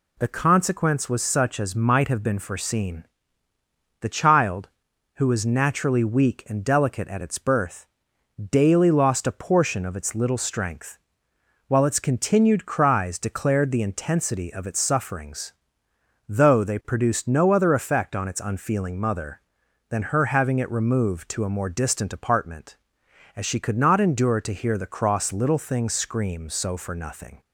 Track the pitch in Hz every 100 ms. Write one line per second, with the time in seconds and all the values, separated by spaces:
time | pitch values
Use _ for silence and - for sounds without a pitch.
0 | _ _ 120 - 160 185 185 185 160 143
1 | - 123 - 143 127 - 101 101 117 127
2 | 135 120 107 101 - 95 - 113 95 80
3 | - _ _ _ _ _ _ _ _ _
4 | 110 - 156 151 107 90 101 _ _ _
5 | _ - 135 117 113 123 139 - 143 123
6 | 113 120 135 - - 104 98 143 139 -
7 | 92 98 85 - - 131 90 - _ _
8 | _ _ _ - 104 139 147 170 175 151
9 | 139 127 131 - - 180 160 101 92 95
10 | - 110 123 127 - - 92 76 - -
11 | _ _ _ _ _ _ _ 135 143 -
12 | - 123 - 214 220 214 - - 143 120
13 | 90 87 113 - 143 139 143 123 101 -
14 | - 165 - 95 87 95 95 - - 135
15 | - 87 73 73 - _ _ _ _ _
16 | _ _ - 107 147 123 101 104 - 120
17 | 120 110 - 135 180 196 180 135 - 139
18 | 95 101 95 - 104 95 - 104 92 90
19 | 110 90 76 - _ _ _ _ _ 113
20 | 95 151 131 135 131 127 127 117 113 127
21 | 110 87 - - 101 101 95 87 127 -
22 | 98 - - 117 82 78 - _ _ _
23 | _ _ - - 104 117 - 107 147 190
24 | 202 123 123 113 - 95 117 104 92 -
25 | 107 101 - 95 127 156 - 127 113 -
26 | - 117 101 85 80 - 95 90 - 85
27 | 80 - 64 71 _